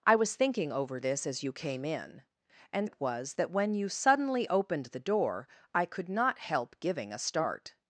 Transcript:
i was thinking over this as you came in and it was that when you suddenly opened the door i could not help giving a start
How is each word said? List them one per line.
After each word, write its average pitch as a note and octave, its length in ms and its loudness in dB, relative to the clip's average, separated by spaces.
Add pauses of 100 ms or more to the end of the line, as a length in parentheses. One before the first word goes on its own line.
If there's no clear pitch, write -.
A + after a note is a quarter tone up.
i A3 100 10
was A3 200 2
thinking A#3 360 2
over C3 280 -2
this C3 280 -2
as C3+ 160 -4
you C3+ 80 -2
came C3 340 -6
in B2 380 -6 (480)
and G3+ 180 -2
it G#3 160 -6
was B2+ 360 -2
that E3 160 0
when G3+ 220 2
you G3+ 140 0
suddenly C4+ 600 2
opened F3 380 2
the B2+ 140 -10
door C3 480 0 (260)
i F3 120 2
could F3+ 240 -8
not A3+ 300 0
help C3+ 400 -4
giving C3+ 340 -2
a G#2+ 40 -8
start - 580 -4 (140)